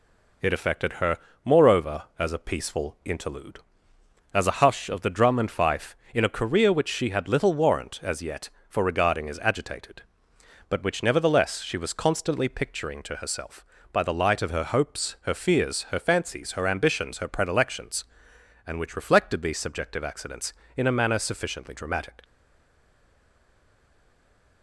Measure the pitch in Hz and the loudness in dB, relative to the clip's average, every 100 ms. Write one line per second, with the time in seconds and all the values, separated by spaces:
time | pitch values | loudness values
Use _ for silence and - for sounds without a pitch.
0 | _ _ _ _ 98 87 87 82 87 - | _ _ _ _ -2 0 -2 -2 -4 0
1 | 87 82 - _ 117 160 143 95 76 76 | 0 0 -6 _ 4 6 8 6 2 -8
2 | - - 82 82 - 82 - 80 76 _ | -12 -4 -4 -4 -6 -6 -4 -4 -6 _
3 | - 85 - 69 69 - _ _ _ _ | -8 -6 -6 -10 -14 -20 _ _ _ _
4 | _ _ _ 101 92 - 139 - - 101 | _ _ _ 2 2 6 4 4 -8 -4
5 | 101 92 120 123 107 - 82 76 - - | -2 4 4 4 -2 2 2 2 -6 -20
6 | - 117 110 - 113 180 214 165 - - | -6 0 0 0 0 4 4 4 0 -2
7 | 120 98 90 131 202 151 156 80 60 - | -2 -2 0 2 4 4 2 2 -2 -8
8 | 95 78 80 71 - _ _ - 92 85 | -6 -4 -6 -8 -12 _ _ 0 0 4
9 | 87 80 76 73 110 92 - 69 - - | 2 2 -4 -4 -2 -4 -10 -14 -14 -20
10 | _ _ _ _ - - _ 101 98 - | _ _ _ _ -20 -20 _ -4 -4 -2
11 | 110 147 160 147 - - - 92 82 - | 0 2 4 4 2 -4 -8 -6 -6 -2
12 | 160 160 - 139 127 - 139 - 76 71 | 0 0 -2 -2 -4 -4 -6 -6 -8 -10
13 | - - - - - - _ _ - 95 | -10 -10 -6 -8 -10 -18 _ _ -4 -2
14 | 90 82 92 104 92 82 78 127 147 - | 0 2 2 2 0 -2 0 0 0 -4
15 | - - - 90 - 160 71 - - 90 | -8 -6 -6 -2 2 2 2 -4 -4 -4
16 | - 175 165 - - - 92 95 156 - | 2 0 0 -12 -8 -4 -2 2 0 0
17 | 69 - 87 - 92 98 127 - - - | -6 -8 -8 -2 0 2 0 -4 -8 -10
18 | - _ - - - _ - 82 82 - | -10 _ -20 -20 -20 _ -10 -6 -6 -8
19 | - 190 - 85 82 76 85 76 76 - | 2 2 4 -4 -4 -4 -6 -8 -8 -6
20 | 73 - 67 64 - - _ - 127 123 | -6 -8 -14 -10 -12 -12 _ -2 0 2
21 | 113 110 - 104 - - - 64 76 85 | 2 0 -2 -6 -8 -8 -12 -12 -6 -6
22 | - - _ _ _ _ _ _ _ _ | -6 -20 _ _ _ _ _ _ _ _
23 | _ _ _ _ _ _ _ _ _ _ | _ _ _ _ _ _ _ _ _ _
24 | _ _ _ _ _ _ | _ _ _ _ _ _